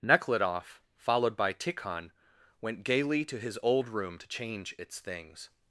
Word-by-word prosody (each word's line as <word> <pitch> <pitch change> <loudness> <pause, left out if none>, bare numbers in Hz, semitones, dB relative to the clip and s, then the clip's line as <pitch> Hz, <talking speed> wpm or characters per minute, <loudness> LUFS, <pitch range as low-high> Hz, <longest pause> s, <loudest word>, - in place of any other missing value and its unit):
Nekhludoff, 90 0 +4 0.2
followed 120 -2 +3
by 95 -1 +3
Tikhon, 90 - -4 0.5
went 110 -2 -5
gaily 145 +5 +4
to 140 -4 -6
his 115 -1 -6
old 125 +2 +4
room 100 -6 -4
to - - -16
change 110 -6 -5
its - - -9
things. 80 -3 -10
110 Hz, 145 wpm, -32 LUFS, 90-125 Hz, 0.5 s, Nekhludoff